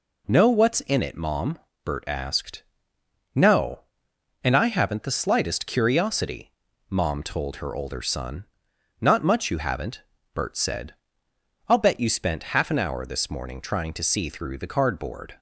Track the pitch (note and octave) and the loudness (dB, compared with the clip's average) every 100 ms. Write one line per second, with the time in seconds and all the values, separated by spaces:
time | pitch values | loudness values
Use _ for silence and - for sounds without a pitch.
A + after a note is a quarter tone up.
0 | _ _ - A#2 A3+ A3 A3+ - - C#3 | _ _ 2 6 6 6 4 2 0 0
1 | D2+ - D#2+ D2 G#2+ E3 _ _ - C#2 | 0 -2 -2 0 -2 -4 _ _ -6 -4
2 | - C#2 C2 - - - _ _ _ _ | -4 -4 -2 -4 -6 -18 _ _ _ _
3 | _ _ _ - F#3+ F3 B1 - _ _ | _ _ _ 4 6 6 0 -8 _ _
4 | _ _ _ _ B2+ C3 A#3 G3+ G2+ G#2+ | _ _ _ _ 4 4 4 2 0 0
5 | - - - A#3 E2+ - - - A#2 C#3 | -4 -4 0 0 0 -4 -2 2 4 4
6 | G#3 - - A#1+ - _ _ _ _ F#2+ | 0 -2 -4 -6 -12 _ _ _ _ 0
7 | E2 D2 - E2 C#2+ - C#2+ B1 C#2 C2 | 2 0 -4 -4 -4 -6 -6 -6 -6 -6
8 | - - B1 D2+ - _ _ _ _ _ | -6 -6 -6 -8 -12 _ _ _ _ _
9 | B2 A3 E3 A#3 - D#2+ C#2+ C2 F2 - | 2 4 2 0 0 -2 -2 -4 -6 -8
10 | _ _ _ D2+ A#1+ - - A1 C2+ _ | _ _ _ -6 -6 -4 -4 -4 -8 _
11 | _ _ _ _ _ _ - A#3 G3+ - | _ _ _ _ _ _ 2 4 4 2
12 | A#2 - F2+ E2 - C3+ D#3 D3 F2 B1+ | -2 0 -2 -2 0 0 0 -2 -2 -4
13 | C2 - - C2+ B1+ B1+ - G2 E2 D#2+ | -6 -6 -4 -6 -8 -10 -4 -4 -4 -4
14 | E2+ - D#2 - D2+ C2+ - - C3+ F2 | -2 -2 -2 -6 -8 -6 -4 0 0 0
15 | C2+ - - - | -6 -8 -14 -16